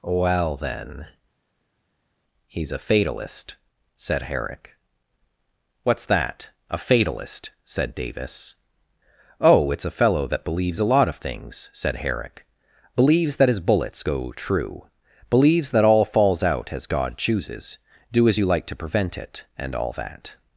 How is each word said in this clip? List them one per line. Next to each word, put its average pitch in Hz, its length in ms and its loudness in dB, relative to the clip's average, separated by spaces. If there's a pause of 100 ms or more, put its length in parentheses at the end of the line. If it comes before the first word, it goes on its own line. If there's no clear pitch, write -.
'Well, 90 540 0
then, 67 500 -10 (1400)
he's 73 260 -6
a 67 60 -6
fatalist,' 76 760 -2 (400)
said 69 280 -4
Herrick. 62 520 -8 (1080)
'What's 117 220 2
that, - 440 -2 (180)
a 85 100 -6
fatalist?' - 720 0 (140)
said 64 300 -2
Davis. - 600 -8 (840)
'Oh, 85 300 6
it's - 140 -2
a 87 80 -4
fellow 87 340 2
that 67 180 -4
believes 87 360 -2
a 107 40 2
lot 123 240 4
of 76 80 -6
things,' 57 560 -8
said - 240 -2
Herrick, 58 500 -8 (500)
'believes 151 400 4
that 131 120 6
his 107 120 0
bullets 85 420 0
go 64 320 -4
true; 60 560 -6 (420)
believes 147 420 4
that 110 120 4
all 110 220 6
falls 98 360 2
out 73 300 -2
as 67 140 -6
God 65 340 -4
chooses, - 600 -2 (340)
do 117 160 4
as 101 100 4
you 104 80 2
like 87 220 0
to - 100 -10
prevent 90 400 -2
it; - 300 -10 (100)
and 65 180 -8
all 58 180 -4
that.' - 440 -12 (200)